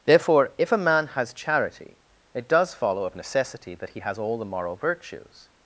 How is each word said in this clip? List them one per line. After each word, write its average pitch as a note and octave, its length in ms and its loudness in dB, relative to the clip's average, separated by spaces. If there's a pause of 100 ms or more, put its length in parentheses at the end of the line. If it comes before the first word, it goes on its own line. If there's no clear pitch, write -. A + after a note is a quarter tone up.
Therefore, D3 520 6
if - 140 0
a A#3 60 2
man D#3+ 300 2
has B2+ 260 -6
charity, - 640 -4 (360)
it A#2+ 160 -8
does E3+ 240 4
follow G2 300 -2
of F2+ 120 -6
necessity F#2 600 -6
that F2+ 160 -14
he - 80 -14
has G2 180 -6
all A2 200 -4
the A2 80 -8
moral F2+ 300 -6
virtues. - 760 -8 (160)